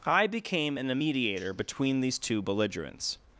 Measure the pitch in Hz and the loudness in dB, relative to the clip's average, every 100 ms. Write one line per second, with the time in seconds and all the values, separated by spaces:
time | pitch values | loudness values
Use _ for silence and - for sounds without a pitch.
0 | - 175 214 226 - 175 151 139 131 131 | 4 4 4 0 -2 -2 0 -2 0 0
1 | 151 135 117 95 92 95 107 - 135 131 | 2 2 0 0 -4 -4 -6 0 2 2
2 | 131 - - 110 98 101 104 87 71 - | 2 -2 0 0 0 0 0 -2 -8 -8
3 | - - - | -8 -8 -14